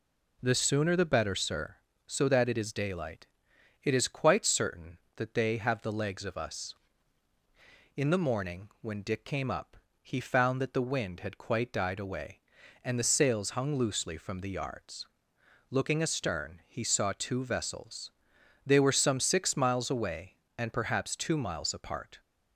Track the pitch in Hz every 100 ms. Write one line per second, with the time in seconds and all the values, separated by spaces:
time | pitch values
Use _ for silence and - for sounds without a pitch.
0 | _ _ _ _ 123 127 - 143 160 175
1 | 170 123 104 92 - 85 - - _ _
2 | - - 139 131 123 113 107 - 101 87
3 | 80 - - _ _ _ _ _ - 131
4 | - - 156 202 - - 107 - 82 85
5 | _ - 113 - 110 113 117 113 113 107
6 | 107 95 98 80 80 - - - _ _
7 | _ _ _ _ _ _ - - _ -
8 | 143 185 156 110 92 87 107 _ 113 104
9 | 98 110 - 143 131 95 - - _ _
10 | - 131 - 131 127 131 131 135 123 135
11 | 98 87 98 - - 117 120 110 92 98
12 | 98 87 71 - _ _ - - 131 123
13 | - - 139 110 98 - 139 139 113 -
14 | - 80 - 92 98 90 71 - - -
15 | - _ _ _ _ _ _ 127 127 156
16 | 160 - - 82 71 87 _ - 113 -
17 | 101 - - 127 127 98 - - - -
18 | - _ _ _ _ _ - 143 139 -
19 | 151 131 - 185 185 - 127 127 120 131
20 | 101 80 92 _ _ - 117 - 113 104
21 | - - - 156 107 78 - - - 73
22 | - - _ _ _